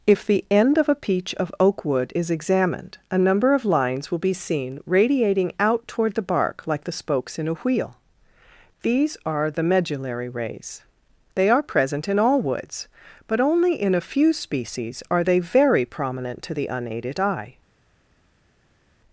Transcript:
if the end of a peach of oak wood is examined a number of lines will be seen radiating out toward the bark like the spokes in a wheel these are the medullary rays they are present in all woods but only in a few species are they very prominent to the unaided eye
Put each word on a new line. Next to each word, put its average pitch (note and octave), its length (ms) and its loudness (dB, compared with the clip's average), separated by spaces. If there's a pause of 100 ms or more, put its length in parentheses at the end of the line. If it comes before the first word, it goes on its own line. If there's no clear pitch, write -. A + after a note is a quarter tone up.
if G3+ 180 4
the G3+ 240 0
end B3 300 4
of D4+ 100 2
a C#4+ 60 4
peach F#3 400 -4
of F3+ 240 -4
oak G3 260 2
wood C3 280 0
is E3+ 160 -2
examined F3 680 -2 (140)
a F#3 60 0
number G3+ 360 4
of B3+ 120 0
lines C#3 440 0
will F3 80 -2
be F#3+ 140 0
seen C#3 540 -4
radiating G3+ 720 2
out A3+ 280 0
toward A3 280 -2
the A3 60 0
bark D3+ 440 0
like D#3 200 -4
the E3 60 -4
spokes - 460 -4
in D#3+ 120 -4
a E3 60 -2
wheel A#3+ 420 -4 (840)
these C4 440 0
are D#3 260 -2
the D#3+ 120 -2
medullary C3+ 680 -2
rays - 540 -8 (520)
they F#3+ 140 2
are C4 120 4
present D3 460 -2
in G3 100 0
all B3+ 220 2
woods - 480 -6 (400)
but A3 140 0
only E4+ 380 2
in F#3+ 140 2
a F3 80 2
few D#4 300 2
species B2 800 -6
are F3 120 2
they F3+ 160 4
very G#3+ 440 4
prominent B2+ 600 -6
to D#3+ 100 -10
the C#3+ 140 -4
unaided A#2+ 520 -6
eye C#3+ 360 -4 (1600)